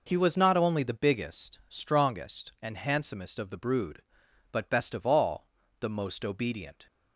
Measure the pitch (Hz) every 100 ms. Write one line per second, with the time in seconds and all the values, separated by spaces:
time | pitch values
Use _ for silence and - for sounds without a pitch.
0 | - 180 180 180 190 180 175 160 123 113
1 | 147 117 76 - - - _ - - 151
2 | 139 98 69 - - _ 110 104 131 147
3 | 147 101 90 - 98 92 120 131 87 -
4 | _ _ _ _ _ 110 101 123 - 104
5 | 117 147 98 76 _ _ _ _ 110 104
6 | 98 - 107 101 120 113 76 - - _
7 | _